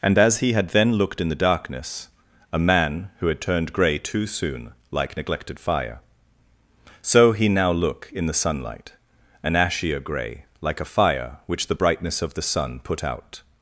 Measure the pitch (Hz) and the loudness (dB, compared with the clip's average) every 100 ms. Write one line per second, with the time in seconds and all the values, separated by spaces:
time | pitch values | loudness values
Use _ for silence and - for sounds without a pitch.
0 | 101 98 110 113 127 110 87 104 117 110 | 4 4 4 4 2 0 2 2 4 2
1 | 95 - 82 76 90 85 - 64 - - | 0 0 -4 0 2 0 -4 -12 -10 -14
2 | - _ _ _ _ 82 87 92 78 80 | -16 _ _ _ _ 0 4 4 2 -4
3 | 98 _ 85 78 - 87 80 - 87 73 | -10 _ -4 -2 -2 -2 -2 0 2 0
4 | - 107 107 - 82 64 58 - _ 71 | -4 -6 -4 -4 -6 -6 -12 -20 _ -6
5 | 69 - 76 80 - 73 - 76 60 57 | -4 -6 -6 -6 -6 -8 -4 -4 -4 -12
6 | _ _ _ _ _ _ _ _ - - | _ _ _ _ _ _ _ _ -20 -12
7 | - 120 117 107 110 98 90 85 82 - | 4 6 8 6 4 4 4 2 0 -2
8 | - 98 80 - 82 71 58 52 - _ | -10 -4 -2 0 -2 -2 -6 -12 -18 _
9 | _ _ _ _ 78 85 87 - 85 69 | _ _ _ _ 0 2 2 0 -4 -4
10 | 67 71 57 71 - _ 78 76 - - | -4 -6 -6 -12 -20 _ -6 -6 -4 2
11 | 95 67 62 69 - 87 - 82 87 80 | 2 2 -6 -12 -6 -6 -2 2 2 2
12 | 87 - 78 - - - 67 62 - 80 | -4 -4 -4 -4 -4 -2 -4 -8 -6 -4
13 | 71 60 _ - _ _ | -4 -6 _ -20 _ _